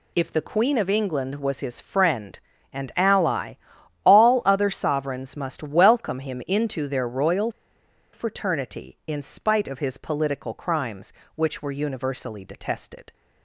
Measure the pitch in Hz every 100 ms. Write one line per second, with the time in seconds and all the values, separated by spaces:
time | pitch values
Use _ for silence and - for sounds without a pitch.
0 | _ - 165 156 - 208 254 277 185 214
1 | 202 151 131 143 139 135 131 - - 196
2 | 180 120 101 - _ _ _ 139 135 -
3 | 196 196 151 113 110 113 _ - _ _
4 | - 202 233 254 - 196 202 - 170 139
5 | 135 127 131 147 131 - 147 151 196 233
6 | - 131 135 127 - 202 226 - 143 135
7 | 123 123 151 185 220 - _ _ _ _
8 | _ - 226 - 202 156 127 - - -
9 | - 147 - - - 214 196 131 131 -
10 | - 151 151 143 120 - - 160 123 101
11 | - - - - 160 - 143 139 147 131
12 | 131 131 120 107 95 - - 117 - -
13 | - _ _ _